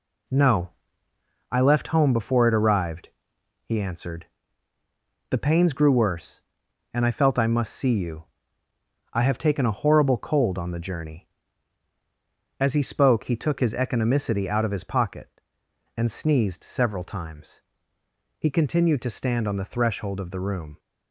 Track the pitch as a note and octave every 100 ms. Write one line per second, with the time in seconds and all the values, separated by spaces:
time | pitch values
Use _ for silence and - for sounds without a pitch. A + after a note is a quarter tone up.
0 | _ _ _ C3 C#3 G2+ F2 _ _ _
1 | _ _ _ _ _ B2+ C3 D3 - D#3+
2 | D3 A#2 - B2+ A#2 A2 A2 G2+ F2 E2
3 | - _ _ _ _ _ _ A2 G2 E2+
4 | F2 E2 - _ _ _ _ _ _ _
5 | _ _ _ C3 C#3+ E3 F3 C3 D3 B2
6 | G#2+ F2 - - _ _ _ _ _ A#2+
7 | A#2+ - C3+ C3 A2+ A#2 A2+ - C3 A2+
8 | E2+ D#2 - _ _ _ _ _ _ _
9 | _ A#2 B2 C3 D#3 D3 A#2+ G2+ D3+ D3+
10 | C#3 B2+ - D3+ A2+ F2+ F2 E2+ F2 F2
11 | D#2 D#2 _ _ _ _ _ _ _ _
12 | _ _ _ _ _ _ C#3 D3 C3+ -
13 | C#3 A2+ - A#2 D#3 C#3+ A#2+ B2 B2+ A#2
14 | A2+ C#3 - G2+ F#2+ G#2+ A2 G2 - C3
15 | A2+ F#2 - _ _ _ _ _ _ -
16 | A#2 - D#3 C#3+ G#2 - - - A#2+ G2+
17 | F2 G2 E2 D2+ - - _ _ _ _
18 | _ _ _ _ D#3 E3+ D3 E3+ E3+ C#3+
19 | B2 - B2+ A#2+ G#2 G2+ F#2+ A#2+ A#2 -
20 | G2+ G2 F2+ F#2 G2 F#2+ D2+ D2 _ _
21 | _